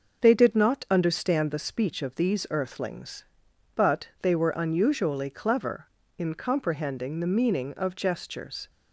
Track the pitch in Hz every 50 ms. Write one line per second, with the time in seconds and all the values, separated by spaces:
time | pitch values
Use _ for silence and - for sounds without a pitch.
0 | _ _ _ _ - 226 233 226 240 240 - 220 208 226 269 - - _ 190 185
1 | 165 170 170 - - - 170 156 151 147 151 151 - - - - 220 170 - -
2 | 156 127 _ - 170 185 208 196 - - 156 151 135 127 - - 127 110 113 120
3 | 127 - - - _ _ _ _ _ _ _ _ _ _ _ - 208 165 143 -
4 | - - _ _ - 185 175 160 165 165 - - 165 165 160 165 202 277 294 -
5 | 202 156 143 135 139 139 _ - - 208 240 262 - 117 101 - - _ _ _
6 | _ _ _ - 170 160 156 - - 247 262 294 - 180 156 135 156 143 135 123
7 | 123 135 156 165 170 180 190 226 254 247 190 135 123 139 - - - 185 185 -
8 | - 190 175 - - - - - - - - - - _ _ _ _ _